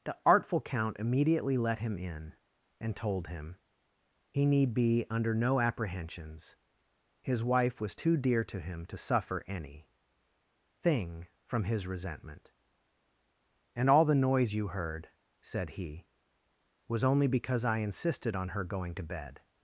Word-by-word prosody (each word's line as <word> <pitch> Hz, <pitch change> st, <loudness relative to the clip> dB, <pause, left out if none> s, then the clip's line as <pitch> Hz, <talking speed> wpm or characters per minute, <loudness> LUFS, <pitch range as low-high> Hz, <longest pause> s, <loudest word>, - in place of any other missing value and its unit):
The -, -, -6 dB
artful -, -, +6 dB
count 110 Hz, -4 st, -2 dB
immediately 135 Hz, +5 st, +2 dB
let 115 Hz, -2 st, 0 dB
him 110 Hz, -2 st, -3 dB
in, 80 Hz, -3 st, -9 dB, 0.5 s
and 110 Hz, -2 st, -4 dB
told 95 Hz, -6 st, -3 dB
him, 80 Hz, +1 st, -10 dB, 0.7 s
he 140 Hz, 0 st, +2 dB
need 140 Hz, -3 st, +4 dB
be 120 Hz, 0 st, +3 dB
under 115 Hz, 0 st, 0 dB
no 125 Hz, +4 st, +2 dB
apprehensions, 90 Hz, -9 st, -4 dB, 0.7 s
his 125 Hz, -3 st, -1 dB
wife 125 Hz, -1 st, +2 dB
was 105 Hz, -4 st, -3 dB
too 165 Hz, 0 st, +2 dB
dear 125 Hz, -4 st, +2 dB
to 95 Hz, -, -7 dB
him 85 Hz, 0 st, -8 dB
to -, -, -10 dB
suffer -, -, -1 dB
any 75 Hz, -5 st, -10 dB, 0.9 s
thing 90 Hz, -, 0 dB, 0.2 s
from 120 Hz, -5 st, -2 dB
his 105 Hz, -3 st, -2 dB
resentment; 90 Hz, -4 st, -8 dB, 1.2 s
and 125 Hz, +3 st, +1 dB
all 145 Hz, +4 st, +9 dB
the 150 Hz, -2 st, +4 dB
noise 130 Hz, -4 st, +3 dB
you 105 Hz, -1 st, -2 dB
heard, 80 Hz, -4 st, -6 dB, 0.3 s
said -, -, -4 dB
he, 85 Hz, -2 st, -9 dB, 0.8 s
was 115 Hz, +2 st, +1 dB
only 140 Hz, +2 st, +5 dB
because 125 Hz, -1 st, 0 dB
I 110 Hz, -2 st, +2 dB
insisted 115 Hz, -, -1 dB
on 95 Hz, 0 st, -3 dB
her 100 Hz, -1 st, -4 dB
going 90 Hz, -2 st, -5 dB
to 95 Hz, -, -6 dB
bed! 80 Hz, -5 st, -10 dB
110 Hz, 145 wpm, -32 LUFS, 90-125 Hz, 1.2 s, all